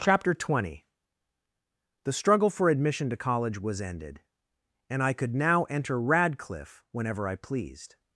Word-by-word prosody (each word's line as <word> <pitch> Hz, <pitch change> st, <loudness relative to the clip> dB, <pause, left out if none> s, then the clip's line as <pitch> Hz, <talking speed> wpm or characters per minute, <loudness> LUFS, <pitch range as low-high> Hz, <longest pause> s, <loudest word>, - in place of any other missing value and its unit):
CHAPTER 195 Hz, -2 st, +5 dB
twenty 120 Hz, -, -3 dB, 1.2 s
The 135 Hz, -, -1 dB
struggle 210 Hz, +8 st, +5 dB
for 180 Hz, -3 st, +3 dB
admission 145 Hz, -2 st, 0 dB
to 120 Hz, -, -4 dB
college 120 Hz, -5 st, -2 dB
was 105 Hz, -1 st, -4 dB
ended, 80 Hz, -7 st, -10 dB, 0.7 s
and 130 Hz, +1 st, -1 dB
I 135 Hz, 0 st, +3 dB
could 125 Hz, -2 st, -4 dB
now 170 Hz, +5 st, +4 dB
enter 140 Hz, -3 st, -3 dB
Radcliffe 160 Hz, +3 st, 0 dB
whenever 110 Hz, -3 st, -4 dB
I 95 Hz, -, -4 dB
pleased. 95 Hz, -, -9 dB
130 Hz, 140 wpm, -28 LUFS, 110-155 Hz, 1.2 s, CHAPTER